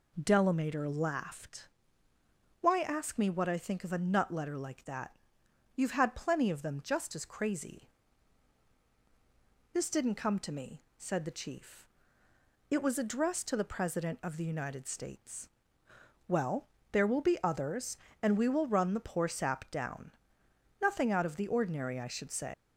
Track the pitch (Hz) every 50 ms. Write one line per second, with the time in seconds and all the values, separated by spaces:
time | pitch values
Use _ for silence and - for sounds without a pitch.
0 | _ _ _ 170 147 - 202 196 196 190 175 160 156 156 151 151 147 147 143 147
1 | 160 160 143 135 - - - - - - - - - - _ _ _ _ _ _
2 | _ _ _ _ _ _ _ _ _ _ _ _ - 339 370 370 - - 294 311
3 | - - - - 208 190 175 180 180 175 175 185 - - 196 180 - 170 180 175
4 | 180 180 190 202 - - 170 165 147 143 147 139 135 135 131 - - - 139 131
5 | - - - _ _ _ _ _ _ _ _ _ _ _ _ - 269 233 233 254
6 | 262 226 - - - 339 339 320 262 202 160 143 143 156 143 143 - - - -
7 | - - - 160 - - - - 214 220 202 151 - - - - - _ _ _
8 | _ _ _ _ _ _ _ _ _ _ _ _ _ _ _ _ _ _ _ _
9 | _ _ _ _ _ _ _ _ _ _ _ _ _ _ _ 349 339 - - 311
10 | 262 240 202 - - 220 208 190 - - 147 139 131 - 160 147 _ _ _ _
11 | - - 190 180 156 160 - - - 156 131 127 - - - - - _ _ _
12 | _ _ _ _ _ _ _ _ _ _ _ _ _ _ 285 294 285 277 247 277
13 | 247 220 - 247 311 339 359 - - - - 214 196 - - - 190 170 - 175
14 | 160 165 160 - - 175 151 160 170 160 160 160 139 139 139 135 127 - - -
15 | 135 131 135 - _ - - - - _ _ _ _ _ _ _ _ _ - -
16 | - - _ _ _ - 180 165 135 127 170 277 - _ _ _ _ _ - 208
17 | 196 208 240 294 285 359 349 - - 170 160 - 135 143 180 254 - - - -
18 | - - - _ - 214 208 202 233 254 262 311 320 254 214 190 180 180 196 226
19 | - - - 175 170 165 - - 170 135 131 - - - - 151 123 - - -
20 | - - _ _ _ _ _ _ _ _ _ _ _ _ _ _ 403 403 403 -
21 | 277 226 208 180 175 165 151 196 208 - - 240 233 175 160 143 131 127 127 127
22 | 120 120 - - - - - - 143 131 - _ _ _ _